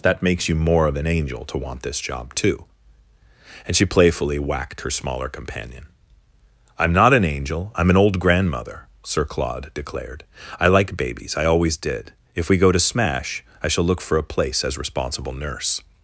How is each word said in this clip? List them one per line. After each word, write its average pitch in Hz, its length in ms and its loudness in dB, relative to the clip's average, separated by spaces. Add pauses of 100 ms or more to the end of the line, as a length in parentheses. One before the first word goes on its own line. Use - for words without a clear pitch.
That 92 220 2
makes 90 260 0
you 85 60 2
more 80 320 4
of 71 100 -2
an 76 100 -2
angel 73 380 -2
to - 120 -8
want 64 260 -8
this - 160 -6
job 64 340 -10
too." - 320 -2 (1000)
And 92 80 -4
she 101 100 4
playfully 80 540 2
whacked 71 420 -6
her - 80 -10
smaller 65 400 -6
companion. 60 560 -12 (960)
"I'm 82 140 4
not 110 200 8
an 117 120 4
angel 76 500 -4
I'm 87 160 4
an 92 60 6
old 98 220 6
grandmother," 87 680 0 (160)
Sir - 220 -2
Claude 64 500 -6
declared. 62 480 -8 (360)
"I 87 100 4
like 98 280 4
babies - 400 -6
I 76 80 0
always 82 320 2
did. 64 360 -8 (200)
If 87 140 -4
we 98 80 4
go 92 160 6
to 87 80 2
smash - 640 -2 (180)
I 78 60 -2
shall 85 160 0
look 87 160 0
for - 160 -2
a 78 160 -2
place 67 320 -2
as 65 140 -6
responsible 65 560 -6
nurse." 69 480 -8 (220)